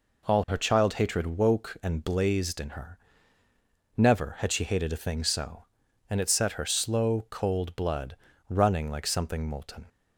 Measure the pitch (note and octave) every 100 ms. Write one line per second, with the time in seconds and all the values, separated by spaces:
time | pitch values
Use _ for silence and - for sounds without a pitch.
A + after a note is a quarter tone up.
0 | _ _ - G#2 G2 F#2+ - A2 G#2+ -
1 | G#2 - E2 E2+ A2 A2+ - - F#2 E2
2 | E2 F2+ G2 G2 F2 - D2 - D#2 F2
3 | _ _ _ _ _ _ _ _ _ -
4 | A#2+ A2 C#2 - F2+ - E2 F#2+ E2 D#2+
5 | - D#2+ E2 - C#2 E2+ _ _ _ _
6 | _ G2 F#2 - G#2+ - D#2 - - A2+
7 | A2+ A2+ - - G2+ F#2 F2 - F2 D2+
8 | C2 - _ _ _ F#2 G#2 F2 D2+ D2
9 | - - E2 D#2+ D#2 C#2+ - - D#2 _
10 | _